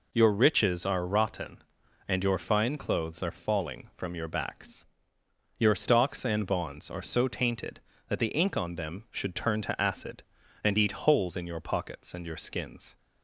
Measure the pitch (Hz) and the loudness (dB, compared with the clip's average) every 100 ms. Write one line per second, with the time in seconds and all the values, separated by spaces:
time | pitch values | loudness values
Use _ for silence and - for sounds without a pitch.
0 | _ 113 113 101 139 - 98 90 98 92 | _ 4 6 6 4 4 2 2 0 0
1 | 90 101 110 - - - _ _ _ _ | 2 2 2 -2 -12 -12 _ _ _ _
2 | - 92 98 95 - 104 113 147 - 92 | -2 2 2 0 2 2 2 -2 -2 -2
3 | 82 80 87 - - 107 82 57 - - | -2 -4 -6 -4 -2 0 -2 -8 -16 -8
4 | 87 87 82 82 - - - - - _ | -6 -4 -4 -4 -4 -10 -16 -16 -20 _
5 | _ _ _ _ _ _ 110 101 - 120 | _ _ _ _ _ _ 4 4 4 4
6 | 135 - 120 107 98 92 78 71 - 87 | 4 0 0 0 0 0 -2 -8 -8 -6
7 | - 123 127 - 120 117 - - _ _ | -2 0 0 0 -2 -2 -8 -12 _ _
8 | _ 104 117 - 190 120 87 85 78 90 | _ -2 0 0 0 0 -4 -4 -6 -8
9 | - - 101 - 113 107 101 - 101 - | -10 -6 -6 -2 -2 0 -2 -2 -2 -2
10 | - - _ _ _ _ 107 104 104 - | -8 -12 _ _ _ _ 2 4 2 2
11 | - 139 90 92 87 85 - 90 - - | 4 4 2 -4 -4 -6 -2 -2 -2 -12
12 | - 87 85 80 - 95 73 60 - - | -10 -8 -6 -6 -4 -4 -8 -12 -16 -18
13 | _ _ | _ _